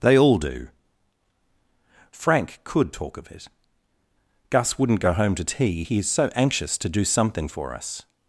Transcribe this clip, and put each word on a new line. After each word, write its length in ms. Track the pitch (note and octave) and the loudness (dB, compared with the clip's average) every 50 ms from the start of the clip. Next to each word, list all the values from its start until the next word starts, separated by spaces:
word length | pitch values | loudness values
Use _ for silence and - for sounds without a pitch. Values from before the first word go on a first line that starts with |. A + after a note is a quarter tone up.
"They 160 | - B2 C3+ | 6 6 6
all 200 | C3 C#3+ C#3+ A#2+ | 8 6 6 4
do. 300 | F2 D2+ C#2 B1+ B1 A#1+ - _ _ _ _ _ _ _ _ _ _ _ _ _ _ _ _ _ _ _ _ _ _ _ _ _ _ _ _ | 4 0 -4 -6 -8 -12 -14 _ _ _ _ _ _ _ _ _ _ _ _ _ _ _ _ _ _ _ _ _ _ _ _ _ _ _ _
Frank 480 | - - - E3+ D#3+ C#3+ F#2+ - - _ _ | -20 -2 0 2 2 2 0 -4 -12 _ _
could 300 | - - E3+ C3 D2+ | -4 0 0 0 0
talk 260 | - - D#2 C#2+ - | -2 -10 -10 -10 -10
of 140 | - E2+ - | -14 -18 -18
it. 160 | E2 - - - _ _ _ _ _ _ _ _ _ _ _ _ _ _ _ _ _ _ _ _ | -20 -20 -20 -20 _ _ _ _ _ _ _ _ _ _ _ _ _ _ _ _ _ _ _ _
Gus 300 | - B2+ A#2+ - - - | 0 0 0 0 0 0
wouldn't 200 | C3+ A#2+ A2+ F#2 | 2 2 2 2
go 140 | - F#2 E2+ | 2 2 2
home 220 | G2 G#2+ G2+ F#2+ | 2 2 0 0
to 80 | F#2 | -2
tea, 420 | E2 - - - C3+ G#2+ F2 E2 | -4 -6 -2 -2 -2 -2 0 -4
he 180 | E2 - A2 G#2 | -4 -2 -2 -2
is 100 | F#2 - | -2 -2
so 200 | - - D3 A2+ - | 0 0 -2 0 0
anxious 420 | A#2+ C3 C#3 - - - D2 - - | 0 0 0 0 -2 -4 -6 -6 -4
to 100 | - F#2 | -4 -2
do 140 | E2 G#2 | 0 0
something 460 | G2 - - A#2 A2 A2 - F2 D#2 D2+ | 0 0 2 0 0 0 0 -4 -6 -6
for 260 | - - C#2+ B1+ B1 | -6 -8 -8 -8 -10
us. 280 | - - - - - - _ _ _ _ | -10 -12 -12 -14 -14 -16 _ _ _ _